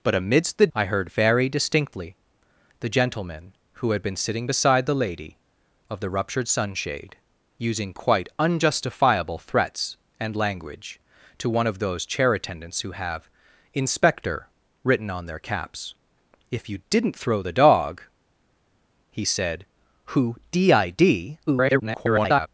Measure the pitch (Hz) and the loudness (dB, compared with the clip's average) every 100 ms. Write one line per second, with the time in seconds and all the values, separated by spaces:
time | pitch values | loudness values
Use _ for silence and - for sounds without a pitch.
0 | 123 101 92 139 175 - 202 110 98 101 | 0 0 2 2 0 2 2 2 -2 -2
1 | 90 - 110 120 131 143 - 156 143 98 | -4 0 2 2 0 -2 0 -2 -2 -8
2 | 85 - _ _ _ _ _ _ 120 127 | -12 -14 _ _ _ _ _ _ -2 0
3 | 127 113 90 78 92 _ _ - 117 104 | 0 -2 -8 -10 -16 _ _ -6 -2 -2
4 | 98 95 - 110 123 127 139 131 131 139 | -2 -4 -4 -4 -4 0 4 4 2 -2
5 | 110 85 78 _ _ _ _ _ _ 101 | -2 -4 -14 _ _ _ _ _ _ -8
6 | 101 95 95 135 120 - 104 98 - 71 | -2 -2 -2 -4 -2 -2 -2 -6 -8 -8
7 | - - _ _ _ _ 117 107 98 - | -12 -20 _ _ _ _ -4 -2 -6 -4
8 | - 104 90 - 160 165 156 - 131 - | 2 2 0 -2 0 2 2 0 -8 2
9 | 131 101 85 82 - 123 92 - - - | 4 4 -2 -8 -2 0 0 -4 -10 -12
10 | _ _ 110 107 104 92 78 82 - - | _ _ -6 -2 -2 -4 -12 -14 -16 -18
11 | _ _ - _ 127 113 117 95 101 87 | _ _ -20 _ 0 2 0 0 -4 -4
12 | - - 127 104 - 85 85 - 101 90 | -6 0 2 2 -4 -12 -10 -8 -8 -8
13 | 90 82 _ _ _ _ _ 143 131 - | -6 -6 _ _ _ _ _ -4 -4 2
14 | 170 - - 78 - _ _ _ 123 117 | 2 2 -6 -6 -10 _ _ _ 0 0
15 | 107 90 85 78 - 101 - - - - | 0 -8 -8 -12 -6 -6 -6 -12 -16 -16
16 | _ _ _ _ _ 120 - 98 _ 214 | _ _ _ _ _ -10 -8 -12 _ 0
17 | 214 - - 107 90 87 147 101 73 87 | 0 -4 -2 0 0 6 8 8 2 -8
18 | - _ _ _ _ _ _ _ _ _ | -18 _ _ _ _ _ _ _ _ _
19 | _ - 101 - 90 85 - _ _ _ | _ -6 -4 -2 -4 -4 -12 _ _ _
20 | - - 120 120 _ 180 185 123 90 90 | -2 0 0 -4 _ 2 4 4 2 4
21 | 190 101 95 156 - 131 135 135 110 113 | 4 4 -2 -6 -2 2 4 2 0 -4
22 | 120 107 101 143 80 | 2 2 4 2 2